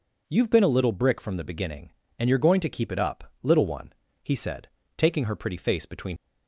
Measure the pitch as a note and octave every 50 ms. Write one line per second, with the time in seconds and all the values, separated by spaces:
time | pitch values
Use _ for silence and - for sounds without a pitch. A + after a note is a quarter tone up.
0 | _ _ _ _ _ _ D3+ G#3 B3 A3 - A3+ G#3+ D#3+ A#2+ C3 B2+ A#2+ G2+ F#2
1 | B2 C3+ A#2 - - G#2 F#2+ F2+ D#2 C#2 - - F#2+ E2 D2+ C#2+ C#2 - _ _
2 | _ _ _ - A#2 B2 C3 C3 B2 D#3+ F#3+ F#3+ - D#3 - - A#2 - A#2 G2+
3 | G2+ - - _ - - _ _ - C3 E3 D#3+ G#2+ E2 D2 C2 - - _ _
4 | _ _ _ _ _ - C#3 - - - C#2+ A#1+ - _ _ _ _ _ _ -
5 | - E3+ E3+ D#3+ B2 G#2 G#2+ - - A2 F2+ E2 - B2 G2+ D#2+ - _ - -
6 | - F#2 F2 - _ _ _ _ _